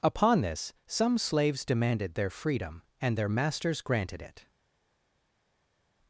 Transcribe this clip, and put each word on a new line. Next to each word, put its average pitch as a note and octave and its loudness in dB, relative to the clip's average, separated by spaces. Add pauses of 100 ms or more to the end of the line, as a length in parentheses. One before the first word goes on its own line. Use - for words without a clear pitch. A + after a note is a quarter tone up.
Upon A3 4
this, E2 -4 (140)
some A#3 2
slaves D3 0
demanded A#2 0
their G2 0
freedom, G2 -4 (200)
and A#2+ 0
their G#2+ 0
masters C#3+ -2
granted G2 -2
it. - -18 (1600)